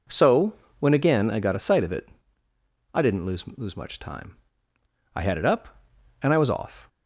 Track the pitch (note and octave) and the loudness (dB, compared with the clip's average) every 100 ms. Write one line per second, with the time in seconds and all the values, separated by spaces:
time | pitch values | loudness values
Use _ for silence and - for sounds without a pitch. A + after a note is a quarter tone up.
0 | _ - D3 B2+ G#3 - _ _ C#3+ D3 | _ 4 6 6 2 -4 _ _ 2 4
1 | E3 A#2+ G#2+ G#2+ G2 G2 - F#3+ F2 E2+ | 4 2 0 0 -2 -2 0 0 0 -6
2 | - - _ _ _ _ _ _ _ - | -10 -20 _ _ _ _ _ _ _ -2
3 | C3+ G2 F2+ F#2 - - G#2+ E2 C2 - | 0 0 -4 -6 -10 -12 -12 -10 -14 -14
4 | - D2 - - _ _ _ _ _ _ | -12 -14 -14 -20 _ _ _ _ _ _
5 | _ - F2 E2 A2+ A3+ - _ _ _ | _ -6 -4 0 0 -2 -6 _ _ _
6 | _ _ C3+ D#3 C3+ D#2+ - - - _ | _ _ 0 2 2 -2 -6 -16 -20 _